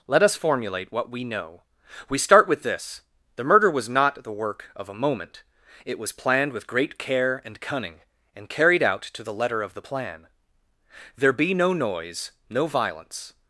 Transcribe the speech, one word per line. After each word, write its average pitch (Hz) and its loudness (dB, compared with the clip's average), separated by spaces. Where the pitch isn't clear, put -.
Let 151 6
us 208 4
formulate 107 -2
what 117 -4
we 123 -8
know. 90 -8
We 139 -2
start 202 8
with 156 0
this. - -6
The 120 -8
murder 202 6
was 123 -2
not 139 0
the 113 -10
work 104 -6
of 98 -10
a 98 -14
moment. 113 -4
It - -8
was 107 -6
planned 135 0
with 107 -10
great 127 -2
care 131 -2
and 107 -14
cunning, 101 -8
and 104 -16
carried 170 4
out 101 2
to - -14
the 110 -8
letter 113 -2
of 98 -8
the 98 -12
plan. 98 -10
There 135 4
be 160 0
no 180 2
noise, 87 -4
no 127 0
violence. 107 -4